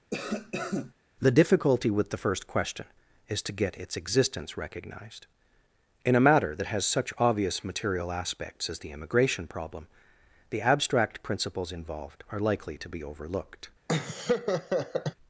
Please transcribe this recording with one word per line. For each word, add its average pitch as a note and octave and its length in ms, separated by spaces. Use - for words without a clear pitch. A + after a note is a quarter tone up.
The C3 100
difficulty C3+ 600
with G2+ 200
the G#2+ 60
first - 300
question - 380
is G#2+ 140
to - 100
get G2 240
its - 220
existence F2+ 600
recognized. F2+ 720
In B2 100
a B2 60
matter C3 340
that F#2+ 120
has G#2+ 180
such - 320
obvious G#2 440
material F2+ 520
aspects - 560
as E2 100
the D2+ 120
immigration E2+ 540
problem E2 420
the A2 120
abstract B2 600
principles F#2 520
involved D#2+ 580
are G#2 80
likely G2+ 380
to - 120
be E2 140
overlooked. D2+ 680